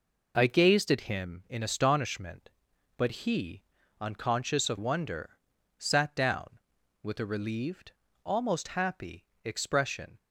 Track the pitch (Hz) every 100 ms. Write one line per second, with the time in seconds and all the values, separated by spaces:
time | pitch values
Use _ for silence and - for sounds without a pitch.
0 | _ _ _ 117 123 - 180 202 - 139
1 | - 98 90 85 _ 123 113 - 131 147
2 | 113 - 90 87 - _ _ _ _ -
3 | 120 - - 220 87 95 _ _ _ _
4 | 107 104 127 120 127 147 - 107 113 165
5 | 135 82 - _ _ _ _ _ - 143
6 | 147 - 131 101 - - _ _ _ _
7 | 101 107 104 104 107 113 139 185 - _
8 | _ _ - 208 247 175 - 180 185 -
9 | 90 87 _ _ 113 - - 143 135 -
10 | - - _